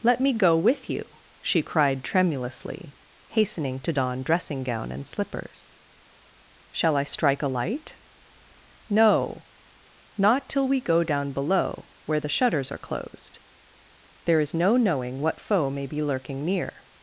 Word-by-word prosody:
"Let 245 +1 +4
me 270 +1 +3
go 185 -8 +5
with 240 - +2
you!" - - -6 0.2
she 175 -5 +2
cried 140 -4 +1
tremulously, 140 -2 -2 0.3
hastening 175 - 0
to 165 - -1
don 130 -3 -1
dressing 160 -3 0
gown 115 - -4
and 70 +2 -7
slippers. - - -2 0.9
"Shall 160 -3 +2
I 140 - +2
strike 140 0 +1
a - - +2
light?" 150 - -4 0.9
"No, 220 +1 +3 0.7
not 225 +7 +3
till 275 -1 +2
we 265 0 +2
go 170 -5 +3
down 140 -3 -1
below 150 +8 0 0.2
where 155 -1 +1
the 150 - -5
shutters 145 - +2
are - - -5
closed. - - -8 0.9
There 165 -2 +4
is 150 -1 0
no 180 +8 +4
knowing 135 - 0
what 160 +2 -1
foe 180 -10 +1
may 140 0 -4
be 150 +2 -4
lurking 135 -1 -3
near." 185 +1 -3
155 Hz, 150 wpm, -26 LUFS, 135-195 Hz, 0.9 s, go